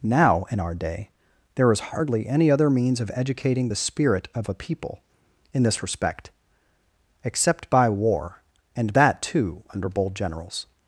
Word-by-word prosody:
Now 85 +3 +4
in 110 - -2
our 85 -2 -4
day 85 +4 -7 0.4
there 125 -3 +5
is 105 - +2
hardly 120 -9 -3
any 155 +5 +4
other 145 +1 +5
means 125 -2 +2
of 110 -5 -4
educating 130 -1 -1
the 105 - -4
spirit 100 -5 0
of 115 -4 -6
a 100 - -4
people - - -9 0.5
in 130 - +2
this 115 -2 +2
respect, - - -4 0.9
except 170 0 +1
by 125 -2 +6
War, 100 -4 -1 0.3
and 115 -3 -2
that - - +5
too - - -2
under 95 -1 -5
bold 95 0 -2
Generals. 85 -4 -7
115 Hz, 160 wpm, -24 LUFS, 95-130 Hz, 0.9 s, by